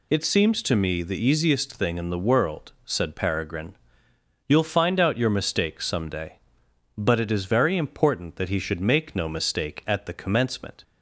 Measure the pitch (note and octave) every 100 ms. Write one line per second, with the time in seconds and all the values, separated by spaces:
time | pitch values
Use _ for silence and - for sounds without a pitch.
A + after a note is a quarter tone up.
0 | _ D#3 - G3+ G#3+ A3 - A2+ F#2+ F2+
1 | E2+ F2+ A#2+ D3+ E3 C3+ - - F2+ E2+
2 | E2+ F2 G2+ B2+ E2+ D2+ - _ - -
3 | E2 - F#2 D#2+ D#2 D#2+ E2 - _ _
4 | _ _ _ _ - D3 D#3 E3+ E3+ F#3
5 | E3+ A#2+ A#2 G2+ - - E2 - - F2
6 | D#2+ D2+ D#2+ - _ _ _ _ _ -
7 | G#2 A#2 A2 G#2+ F#2 A2+ D3+ F#3 C#3+ -
8 | D3+ F2 F2 - F2+ G2 - F2 G2 D3+
9 | D#3 F#2+ E2 D#2+ - - D2+ - - G2+
10 | - - F#2 G#2+ B2+ - - - _ _